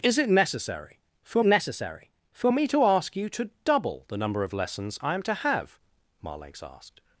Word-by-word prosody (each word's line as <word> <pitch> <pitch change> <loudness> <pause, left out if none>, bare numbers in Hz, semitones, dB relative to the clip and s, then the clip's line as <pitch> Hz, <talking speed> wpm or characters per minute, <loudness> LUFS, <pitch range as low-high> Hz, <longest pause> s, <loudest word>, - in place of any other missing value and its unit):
"Is 245 +3 +4
it 305 -7 +3
necessary 190 0 +1 0.2
for 230 - +1
necessary 205 +1 +1 0.2
for 245 - +1
me 290 +4 +2
to 280 +2 +4
ask 190 -2 +3
you 205 +2 -3
to 235 -3 -5
double 295 -2 0
the 105 - -8
number 105 -1 -2
of 100 - -5
lessons 100 +2 -5
I 180 - -1
am 190 - -4
to 215 - -1
have?" 285 +3 -2 0.4
Marlanx - - -13
asked. - - -17
205 Hz, 185 wpm, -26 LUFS, -, 0.4 s, Is